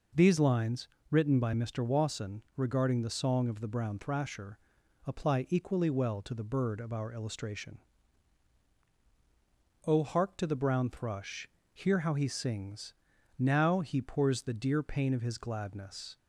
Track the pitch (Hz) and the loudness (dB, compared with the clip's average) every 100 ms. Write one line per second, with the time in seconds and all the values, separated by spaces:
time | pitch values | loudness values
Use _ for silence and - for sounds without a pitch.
0 | _ 143 185 165 143 120 113 123 - _ | _ 6 6 8 4 4 0 -4 -8 _
1 | _ 151 147 135 117 113 117 - 120 139 | _ 2 6 4 4 0 -2 -2 0 2
2 | 151 - 98 104 _ - 131 131 131 123 | 0 -2 -8 -8 _ -4 0 2 2 2
3 | 113 - 135 127 120 104 113 120 113 101 | 0 -2 0 2 0 -2 -4 -4 -4 -4
4 | - 143 139 - 101 107 _ _ _ _ | -4 -4 -4 -8 -14 -16 _ _ _ _
5 | - - 156 135 131 180 - 190 170 131 | -10 -2 2 2 2 -2 0 0 2 2
6 | 123 101 - 117 107 135 120 107 117 113 | 0 -2 -6 -8 -2 -2 0 -4 -6 -6
7 | 110 117 110 - 107 104 - - _ _ | -6 -6 -8 -6 -8 -8 -12 -18 _ _
8 | _ _ _ _ _ _ _ _ _ _ | _ _ _ _ _ _ _ _ _ _
9 | _ _ _ _ _ _ _ _ - 156 | _ _ _ _ _ _ _ _ 2 2
10 | 151 170 190 - 165 143 135 131 123 - | 4 0 0 -2 -2 0 2 2 0 -2
11 | 117 98 - - - _ _ - 185 196 | -6 -6 -8 -12 -14 _ _ -2 2 2
12 | 160 143 139 - 131 104 98 104 - _ | 2 0 0 -2 -4 -4 -6 -12 -16 _
13 | _ _ _ - 127 143 160 185 156 135 | _ _ _ 0 2 4 4 2 0 -4
14 | - - 139 127 - 113 135 147 143 143 | -2 0 2 2 -4 -4 0 -2 -2 -2
15 | 135 131 117 117 120 110 101 98 98 - | 0 0 -2 -6 -6 -6 -6 -10 -12 -14
16 | - - | -16 -16